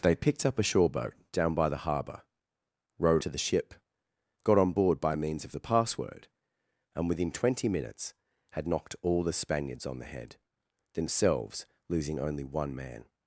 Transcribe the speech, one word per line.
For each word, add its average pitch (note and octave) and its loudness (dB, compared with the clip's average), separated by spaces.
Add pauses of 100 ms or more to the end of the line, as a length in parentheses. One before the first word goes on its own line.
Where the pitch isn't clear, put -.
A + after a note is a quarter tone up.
They E2+ 6
picked - 0
up C3 2
a G#2+ 0
shore F2+ 4
boat A#1+ -4 (180)
down E2 2
by D#2 2
the C#2+ -2
harbour, C#2+ -4 (760)
rowed E2 4
to D#2 -4
the C#2 -8
ship, - -2 (720)
got G#2 6
on F#2 6
board F2+ 2
by D#2 0
means D#2 -4
of - -16
the - -8
password, - -2 (680)
and E2+ -2
within F2 0
twenty B2 -2
minutes C2+ -4 (380)
had D2+ -6
knocked E2 -4
all F2 2
the E2 0
Spaniards C#2+ -4
on C2 -8
the A#1+ -12
head, A#1+ -14 (560)
themselves D2+ 0 (240)
losing D#2 -2
only D2 -4
one C#2+ -4
man. B1+ -10 (200)